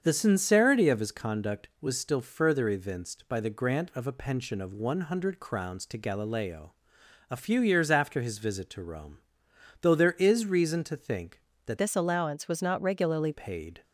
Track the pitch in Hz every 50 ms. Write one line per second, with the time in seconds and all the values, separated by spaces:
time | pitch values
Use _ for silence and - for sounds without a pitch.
0 | _ 165 147 - - 214 196 185 - - 214 208 233 262 277 240 196 147 127 104
1 | 107 101 - - - 113 107 107 101 107 104 - - _ _ _ 156 135 127 -
2 | - - 151 127 123 - - - 160 160 151 135 120 107 101 95 92 98 92 90
3 | 87 - - _ - _ 127 113 107 113 104 - 127 123 131 147 175 175 _ 131
4 | 120 139 131 - - 135 131 127 123 - 117 98 95 92 98 104 110 120 151 190
5 | 175 147 180 185 170 196 180 _ - - - 101 90 90 90 95 - _ - 113
6 | 104 110 98 101 104 107 113 113 107 92 82 78 76 80 _ _ _ _ _ _
7 | _ _ - _ _ _ 127 127 - - 226 254 240 214 180 175 160 147 160 147
8 | 147 - - 139 120 120 107 104 110 110 98 98 90 _ - 101 90 85 80 78
9 | 76 73 73 - _ _ _ _ _ _ _ _ - - _ _ - 175 165 151
10 | 170 175 170 - 185 196 226 233 220 202 185 175 170 156 160 170 160 - 156 -
11 | _ - 117 92 85 87 - _ _ _ _ _ _ - 110 - 196 208 - 196
12 | 170 180 175 175 170 151 147 151 - - 165 165 185 180 185 - - 190 196 -
13 | 185 160 160 156 156 156 147 - - 117 92 82 78 82 85 - _ _